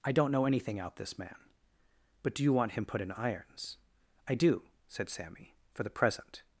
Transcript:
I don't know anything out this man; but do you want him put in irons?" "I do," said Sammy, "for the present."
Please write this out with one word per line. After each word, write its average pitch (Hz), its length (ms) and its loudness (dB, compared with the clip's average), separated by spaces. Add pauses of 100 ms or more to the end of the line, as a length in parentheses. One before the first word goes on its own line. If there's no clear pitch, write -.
I 139 80 0
don't 143 200 4
know 135 140 2
anything 120 340 0
out 90 160 -8
this - 240 -10
man; 95 160 -10 (880)
but 135 120 0
do 143 80 -2
you 143 100 4
want 120 200 2
him 107 120 -2
put 107 160 -4
in 95 100 -4
irons?" - 680 -6 (500)
"I 135 80 2
do," 143 280 4 (240)
said - 220 -6
Sammy, - 460 -12 (180)
"for - 100 -6
the 101 60 -4
present." - 540 0 (160)